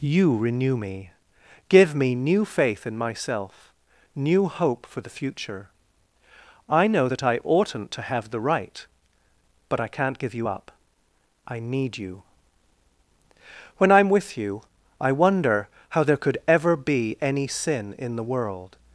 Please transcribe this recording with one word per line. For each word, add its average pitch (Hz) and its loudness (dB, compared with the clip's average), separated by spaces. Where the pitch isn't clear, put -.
"You 151 4
renew 123 0
me, 95 -10
give 185 8
me 131 0
new 160 2
faith 131 -2
in 110 -8
myself, 113 -6
new 170 2
hope 147 -2
for - -10
the 95 -14
future. 104 -10
I 165 4
know 180 2
that 127 -2
I 123 0
oughtn't 160 0
to - -12
have 113 -6
the 117 -6
right, 117 -6
but 120 -2
I 110 -4
can't 135 -4
give 117 -8
you 117 -6
up. - -8
I 120 -10
need 127 -6
you. 95 -12
When 190 4
I'm 196 8
with 196 0
you, 104 -6
I 135 0
wonder 147 2
how 160 0
there 139 2
could - -2
ever 165 4
be 127 -2
any 139 -2
sin 110 -6
in 120 -8
the 117 -6
world. 107 -6